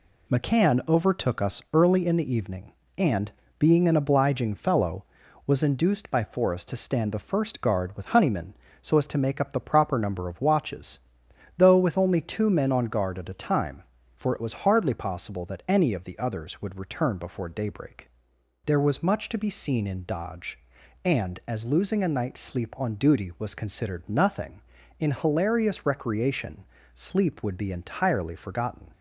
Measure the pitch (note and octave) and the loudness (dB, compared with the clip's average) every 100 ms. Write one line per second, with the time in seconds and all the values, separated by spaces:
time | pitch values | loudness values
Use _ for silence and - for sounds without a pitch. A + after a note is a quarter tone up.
0 | _ _ _ - - A3+ F3 B2+ - E3 | _ _ _ -2 2 4 6 4 4 2
1 | F#3 F#3 - A#2 G2+ - - D#3+ F3 F#3 | 2 0 -2 0 -2 -2 0 4 6 4
2 | F3 E3+ C3 A#2+ G2 F#2+ G2+ _ _ - | 2 0 0 -2 -2 -10 -12 _ _ 0
3 | F3+ G#2 G#2+ - _ _ D3+ E3+ F3 D#3 | 2 2 -2 -8 _ _ 4 6 4 2
4 | C#3+ C#3 C#3 B2+ A2+ G2+ - E3 F2 F2+ | 4 4 4 2 -2 -2 0 2 2 -2
5 | _ _ - - - C#3 D3 C3 F3+ G3+ | _ _ -20 -10 0 2 2 2 0 0
6 | - B2+ G#2+ - A2 F2 - A2+ - B2+ | -2 -2 -2 -2 -2 -2 -6 -4 -2 0
7 | G#2+ G#2 - G3+ G#3+ - A#2+ F#2 F#2 G2+ | -2 -4 -4 -4 -4 -2 0 0 -2 -8
8 | - A#3+ D#3+ F#2 F2 - _ _ - D#3 | 2 4 4 0 -6 -18 _ _ 0 2
9 | C#3+ D3 C3+ C3+ - B2+ - D3+ D3+ B2+ | 2 -2 -2 -2 -4 -4 2 2 4 0
10 | G#2 F#2 F2+ F2+ C#3+ D#3 - - - - | 0 -2 -6 -2 2 2 -2 -10 -10 -12
11 | _ _ _ - - - F#3 F#3 F3+ F#3+ | _ _ _ -20 -18 6 6 8 4 2
12 | F#3+ F3 - - G#3+ F3 C3+ B2+ A#2 A2 | 2 2 -2 -2 2 2 2 0 0 0
13 | F#2+ F#2 F2+ F#2 - F3+ D#2 C2+ - _ | -2 -4 -8 -12 -2 -2 -2 -8 -20 _
14 | _ _ B2+ - A2+ - G3 A3+ F3 A2 | _ _ -4 -2 -6 -2 2 2 2 -2
15 | G2+ F2+ - F#2 F2 F#2+ - G3 D3 F#2 | -4 -4 -6 -6 -8 -8 0 2 2 0
16 | - F2 B2 G2 D#2 - G2+ F#2+ F#2+ - | -6 -6 -4 -4 -10 -10 -10 -8 -12 -2
17 | D3 F#2 E2+ - F2 F#2+ G#2+ - - - | 0 0 -6 -8 -8 -4 -6 -6 -16 -18
18 | - _ _ _ _ _ - D3 C#3+ C3+ | -20 _ _ _ _ _ -2 2 2 2
19 | F3 G#3+ - G#3 G#3+ - G3+ B2 G2+ F#2 | 0 -2 -2 -4 -2 -2 0 0 -2 -6
20 | F2+ F2+ E2+ E2 - - _ _ - - | -6 -6 -6 -10 -14 -14 _ _ -20 -6
21 | F3+ C#3 F#2 F#2 - A2+ A2+ D3+ G3 G#3+ | 0 2 0 -6 -6 -6 0 0 2 0
22 | F#3 C#3 B2 - - B2+ A#2 - B2+ G#2 | 0 -2 -2 -4 -2 -2 -4 -4 -4 2
23 | C#3 C3+ F#2 - G#2+ - G#2+ - G#2 F2 | 2 2 0 -6 -8 -6 -6 -4 -4 -6
24 | - G#2+ G3 - D#2 F#2 _ - - _ | -4 0 0 0 -10 -12 _ -20 -20 _
25 | D#3 C3 D#3+ D3+ G3+ A#3 G#3+ - D3 C3+ | -2 0 0 2 0 0 0 -2 -4 -2
26 | A#2+ G#2+ B2+ C3+ - D#2 - - - - | -2 0 0 -2 -10 -14 -20 -20 -20 -10
27 | - F#3+ F3+ - G#2+ F2+ G2+ F2 - - | -2 0 0 -2 -6 -4 -6 -6 -8 -2
28 | F#3 B2 E2 E2+ - A#2 A#2+ - - - | 0 0 -2 -8 -8 -4 -4 -6 -20 -20